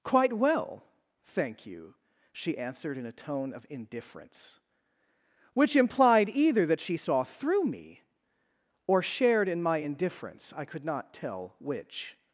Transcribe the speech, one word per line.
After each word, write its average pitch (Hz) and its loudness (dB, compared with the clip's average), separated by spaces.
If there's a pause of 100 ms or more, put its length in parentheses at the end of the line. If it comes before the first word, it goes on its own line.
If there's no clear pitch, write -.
"Quite 254 4
well, 214 0 (400)
thank 127 -4
you," 85 -14 (360)
she - -6
answered, 131 -8
in 123 -8
a 113 -10
tone 135 -8
of - -14
indifference, - -14 (960)
which 285 4
implied 240 6
either 269 2
that 156 2
she 170 -4
saw 135 0
through 349 -2
me, 87 -6 (880)
or 185 4
shared 220 2
in 175 -2
my 165 2
indifference. 147 -6
I 147 -8
could 147 -12
not 147 -6
tell 98 -10
which. - -10 (160)